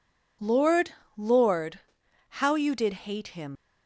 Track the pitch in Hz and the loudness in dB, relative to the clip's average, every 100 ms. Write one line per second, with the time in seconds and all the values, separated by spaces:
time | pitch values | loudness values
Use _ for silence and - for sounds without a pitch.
0 | _ _ _ _ 208 247 302 339 339 - | _ _ _ _ 0 2 4 2 0 -8
1 | _ - 214 247 226 170 160 - _ _ | _ -10 2 4 4 2 -4 -12 _ _
2 | _ _ _ - 277 311 294 240 220 190 | _ _ _ -2 0 0 0 0 -2 -4
3 | 208 208 208 175 147 139 _ _ | -10 -10 -10 -14 -12 -14 _ _